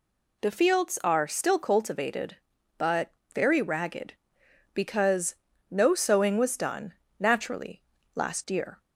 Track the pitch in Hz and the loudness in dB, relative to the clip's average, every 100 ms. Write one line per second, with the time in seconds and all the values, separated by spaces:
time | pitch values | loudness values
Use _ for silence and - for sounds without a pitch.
0 | _ _ _ _ 208 - 359 370 359 - | _ _ _ _ -4 2 2 4 0 -2
1 | 180 160 151 - 339 370 - 208 220 - | 0 0 0 -2 0 0 2 0 0 -6
2 | 131 - - - _ _ _ _ 160 170 | -6 -6 -8 -12 _ _ _ _ -2 0
3 | - _ _ - - 320 175 156 170 - | -4 _ _ -2 2 2 0 -4 -4 -8
4 | - _ _ _ _ _ _ - 190 220 | -14 _ _ _ _ _ _ -6 -4 2
5 | 196 185 175 - _ _ _ 185 247 359 | 2 2 -2 -8 _ _ _ 2 4 4
6 | - 202 202 202 247 - 147 - - _ | 4 4 4 2 0 -2 -6 -6 -12 _
7 | _ _ 202 233 - - - - _ _ | _ _ 0 0 -2 -8 -10 -16 _ _
8 | _ - - - - 185 - - _ | _ -6 -4 -6 -4 -4 -4 -12 _